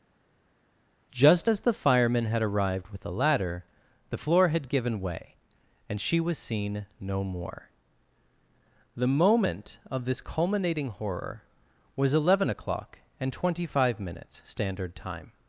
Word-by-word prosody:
Just 150 Hz, -, +6 dB
as 220 Hz, -3 st, +3 dB
the 240 Hz, -, +3 dB
firemen 120 Hz, -, +3 dB
had 115 Hz, 0 st, 0 dB
arrived 100 Hz, -2 st, -1 dB
with 100 Hz, -2 st, -12 dB
a -, -, -5 dB
ladder, 95 Hz, -, 0 dB, 0.5 s
the -, -, -3 dB
floor 175 Hz, +3 st, +4 dB
had 155 Hz, -5 st, -2 dB
given 120 Hz, -6 st, -1 dB
way, 90 Hz, -3 st, -7 dB, 0.5 s
and 105 Hz, 0 st, -4 dB
she 170 Hz, +10 st, +2 dB
was 165 Hz, -1 st, 0 dB
seen 105 Hz, -2 st, -1 dB
no 95 Hz, 0 st, -3 dB
more. 95 Hz, -1 st, -7 dB, 1.3 s
The 125 Hz, +1 st, +1 dB
moment 190 Hz, -, +2 dB
of 130 Hz, -2 st, -4 dB
this 130 Hz, 0 st, -1 dB
culminating 170 Hz, -5 st, -1 dB
horror 100 Hz, -4 st, -7 dB, 0.5 s
was 135 Hz, 0 st, +2 dB
eleven 185 Hz, +6 st, +4 dB
o'clock -, -, -5 dB, 0.2 s
and 130 Hz, 0 st, -1 dB
twenty 175 Hz, +3 st, -2 dB
five 130 Hz, -5 st, +1 dB
minutes, 90 Hz, -4 st, -9 dB
standard 95 Hz, -3 st, -5 dB
time. -, -, -10 dB
125 Hz, 135 wpm, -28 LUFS, 100-165 Hz, 1.3 s, Just